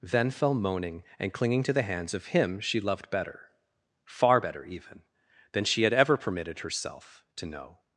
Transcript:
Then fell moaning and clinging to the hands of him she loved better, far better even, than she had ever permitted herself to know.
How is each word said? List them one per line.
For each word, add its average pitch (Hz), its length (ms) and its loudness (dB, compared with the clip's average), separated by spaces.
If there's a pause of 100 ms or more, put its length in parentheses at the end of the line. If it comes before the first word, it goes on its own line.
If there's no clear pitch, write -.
Then 120 300 0
fell 143 240 0
moaning 92 500 -2 (140)
and 98 160 -4
clinging 123 300 0
to 139 100 0
the 135 80 2
hands 87 320 -4
of 98 140 -8
him 101 320 0
she 110 200 -2
loved 98 300 -4
better, - 400 -6 (560)
far 123 340 6
better 82 260 -2
even, 87 380 -14 (520)
than 104 100 2
she - 180 2
had 110 120 6
ever 135 220 6
permitted 85 440 -4
herself - 640 -10 (120)
to - 100 -10
know. 76 320 -12 (200)